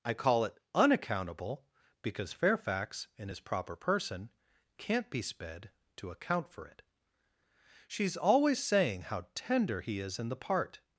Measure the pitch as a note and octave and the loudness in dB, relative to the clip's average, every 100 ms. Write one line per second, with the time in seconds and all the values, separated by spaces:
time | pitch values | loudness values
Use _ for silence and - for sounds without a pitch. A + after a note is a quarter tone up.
0 | A#2+ A2+ C#3 A#2+ G#2+ - _ F3+ C#4 C#4 | -4 2 4 4 2 -4 _ 4 6 4
1 | - G2+ F2+ E2+ F#2 C#3 _ _ _ _ | 2 -2 -2 -6 -6 -8 _ _ _ _
2 | A2 G2 F#2+ - F3+ A3 A#2+ F#2+ G#2 - | -6 -4 -8 0 2 2 0 -2 -4 -10
3 | - - G2 F2+ - G2 F2+ E2+ - G3 | -14 -10 -10 -10 -4 -6 -4 -6 0 0
4 | - F#2 A2 _ _ _ _ - - A#3 | -2 -8 -10 _ _ _ _ -16 -2 -2
5 | - B2 - - E2+ E2+ G#2 _ _ - | -2 -6 -6 -8 -10 -10 -14 _ _ -14
6 | F2+ E2 - F3 - - D#2 - _ _ | -12 -12 -2 -2 -2 -14 -16 -18 _ _
7 | _ _ _ _ _ _ _ - _ - | _ _ _ _ _ _ _ -20 _ -2
8 | G3 - F3+ B3+ D4 C4 - G3+ D3 F#2 | -2 2 6 6 6 2 2 4 4 0
9 | F2 G2 F2 - - F3 D3+ F#2+ A2+ G2+ | -4 -4 -4 -12 0 0 2 -2 -2 -4
10 | F#2+ F#2 A#2 B2+ - F#3 - - _ | -4 -4 -4 -6 -2 -2 -2 -8 _